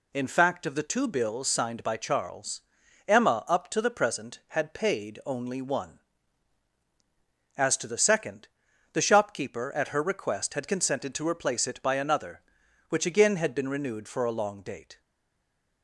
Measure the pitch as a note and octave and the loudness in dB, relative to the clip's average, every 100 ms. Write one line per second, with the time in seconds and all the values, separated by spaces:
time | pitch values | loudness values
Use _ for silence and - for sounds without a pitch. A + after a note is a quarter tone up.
0 | _ C#3+ C3 - F3 F3 D#3+ C#3 D3+ A#3+ | _ -6 0 4 4 4 -6 -4 -4 -2
1 | C4+ D3 A2 A#2 C3+ - A#2 A2+ A2+ A2+ | 0 0 -2 -2 -2 0 -2 -2 -4 -4
2 | - C3+ F#2 F#2 G#2 - _ _ _ _ | 0 0 0 -10 -12 -12 _ _ _ _
3 | - A3 G3 A2+ - F3+ - G#3+ A#3 A#3+ | 4 6 6 2 2 0 0 -2 -2 0
4 | B2 A2 A2+ - _ D#3+ D3+ - G#3+ B2 | -2 -2 -12 -18 _ -4 -4 -2 0 0
5 | G#2 A2 - B2+ B2 C3 C3 C3 F2+ D2 | -4 -10 -6 -6 -4 -6 -2 -4 -4 -16
6 | _ _ _ _ _ _ _ _ _ _ | _ _ _ _ _ _ _ _ _ _
7 | _ _ _ _ _ - C3+ - A2+ A2+ | _ _ _ _ _ -2 0 0 -4 0
8 | - G#3+ A2 G2+ - _ _ _ _ - | 2 2 0 -12 -20 _ _ _ _ -2
9 | - G#3 G#3 - C3+ A#2 B2+ D3 C3 C#3+ | 6 6 6 -6 -6 -6 -6 -4 -2 0
10 | D#3 - - G2 - D3 - F#3 - C3+ | -2 -2 -4 -2 -4 -6 -4 -2 0 0
11 | C#3 - D#3 E3+ D3 A#2+ - - C3 C3+ | -4 -4 -4 -2 -2 -2 -4 -2 0 0
12 | C#3+ D3 F2 E2 _ _ _ _ _ D#3+ | 2 0 -2 -16 _ _ _ _ _ -2
13 | F3+ F3 G#3 F#3+ D#3+ C3 C3+ C#3 C#3 G#2+ | 2 6 6 6 0 0 -2 -2 -4 -6
14 | G#2+ - A#2+ A2+ G#2 G2+ G2 F2+ C2+ - | -6 -2 0 0 -4 -6 -12 -12 -14 -20
15 | _ _ _ _ _ _ _ _ | _ _ _ _ _ _ _ _